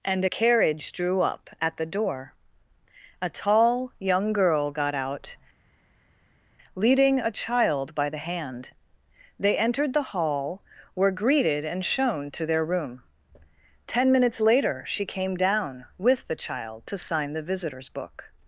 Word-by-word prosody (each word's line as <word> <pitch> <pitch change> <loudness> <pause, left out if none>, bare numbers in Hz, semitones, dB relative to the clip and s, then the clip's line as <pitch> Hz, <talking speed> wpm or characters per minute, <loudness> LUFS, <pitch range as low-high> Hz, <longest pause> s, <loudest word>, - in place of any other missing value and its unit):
And 190 -1 0
a 190 - +3
carriage 225 -10 +2
drew 180 +1 0
up - - -3
at 160 0 -2
the 160 - -2
door. 185 -8 -4 0.9
A - - -2
tall 235 +4 +2
young 195 +3 0
girl 155 -7 +2
got 145 0 -2
out, 135 +1 -4 1.4
leading 265 +6 +4
a 225 -1 -1
child 160 - 0
by 145 -1 0
the 155 - -7
hand. 145 -6 -7 0.7
They 200 +1 +2
entered 245 +6 +1
the 300 - +2
hall, 165 - -3 0.3
were 195 +1 +3
greeted 190 - +1
and 180 +4 -4
shown 210 - +1
to 160 +3 -4
their 160 0 +1
room. 155 -8 -4 0.8
Ten 255 +2 +3
minutes 245 -3 +3
later 225 +5 +3
she 205 - 0
came 190 -1 -4
down 185 -9 0
with 250 +6 +2
the 160 - -4
child 115 -2 -7
to 200 - -4
sign 155 -5 +5
the 160 - -4
visitors' 155 -7 -2
book. - - -11
185 Hz, 145 wpm, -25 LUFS, 150-225 Hz, 1.4 s, sign